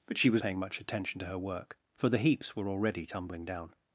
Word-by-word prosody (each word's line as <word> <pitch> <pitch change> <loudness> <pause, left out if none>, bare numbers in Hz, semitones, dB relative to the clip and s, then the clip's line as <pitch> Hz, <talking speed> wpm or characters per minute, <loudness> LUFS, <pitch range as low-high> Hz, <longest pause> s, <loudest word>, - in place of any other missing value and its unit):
But - - -4
she 130 - +9
was 115 -2 +4
paying 100 -3 -1
much 95 +2 -3
attention 100 -4 -3
to 95 - -5
her 95 +1 -5
work, 90 -1 -6 0.2
for - - +3
the - - +4
heaps - - +3
were 100 -2 -2
already 100 -4 0
tumbling 90 -3 -7
down. 85 -2 -7
95 Hz, 245 wpm, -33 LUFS, 90-100 Hz, 0.2 s, she